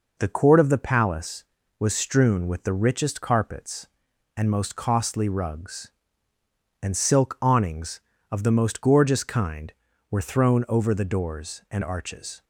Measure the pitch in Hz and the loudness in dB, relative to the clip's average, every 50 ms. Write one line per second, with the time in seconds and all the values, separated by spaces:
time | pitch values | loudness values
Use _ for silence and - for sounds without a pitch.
0 | _ _ _ _ - 101 _ - - 143 156 165 151 139 139 131 - - 131 120 | _ _ _ _ -4 -4 _ 2 6 8 8 8 6 4 0 -2 0 0 0 2
1 | 113 98 82 80 - - - - _ _ _ _ _ _ _ _ 107 107 - - | 2 0 -2 -4 -8 -10 -14 -14 _ _ _ _ _ _ _ _ -2 -2 -2 -2
2 | - - - 135 131 120 101 90 87 87 90 - _ 101 95 95 107 127 127 - | -6 0 4 4 4 4 4 0 -2 -4 -4 -4 _ -4 -2 2 0 0 0 0
3 | 151 143 - - - - 123 113 104 _ - - _ - - - - _ _ _ | -4 -4 -4 -8 -2 0 0 0 0 _ -8 -14 _ -14 -14 -14 -14 _ _ _
4 | _ _ _ _ _ _ _ - 107 107 104 101 101 - - - - 127 117 117 | _ _ _ _ _ _ _ -2 0 0 2 0 -2 -4 -6 -8 -2 0 0 0
5 | 110 - - 110 107 104 92 95 92 80 78 78 90 - - - - - _ _ | 0 -2 -4 -2 -2 -2 -2 -2 -4 -4 -8 -10 -14 -14 -14 -16 -16 -18 _ _
6 | _ _ _ _ _ _ _ _ _ _ _ _ _ _ _ _ - 98 92 - | _ _ _ _ _ _ _ _ _ _ _ _ _ _ _ _ -6 -4 -4 -2
7 | - - 143 135 131 - - _ 127 131 127 120 104 85 78 80 82 - - - | 0 2 4 4 2 0 -4 _ 2 2 2 2 2 -2 -4 -8 -10 -12 -14 -16
8 | _ _ _ _ _ _ 110 101 104 117 113 113 113 110 - - - 127 139 147 | _ _ _ _ _ _ -6 -2 0 2 2 2 2 0 -4 -2 2 4 6 6
9 | 147 131 139 - - - - 123 101 80 78 76 78 78 _ _ _ _ _ _ | 6 4 2 -2 -2 -4 -4 -2 -2 -2 -6 -10 -12 -14 _ _ _ _ _ _
10 | _ _ - 101 - - - 131 127 127 123 120 120 - 113 117 107 113 107 95 | _ _ -4 -4 -4 -2 0 2 4 4 4 2 2 0 0 0 2 0 0 0
11 | 104 90 95 95 87 82 78 78 78 - - - _ _ - 101 92 80 92 90 | -2 -2 -2 -2 -2 -4 -8 -10 -12 -14 -16 -18 _ _ -6 -6 -4 -4 -6 -6
12 | - - - - - - - - _ | -8 -10 -16 -14 -14 -16 -16 -16 _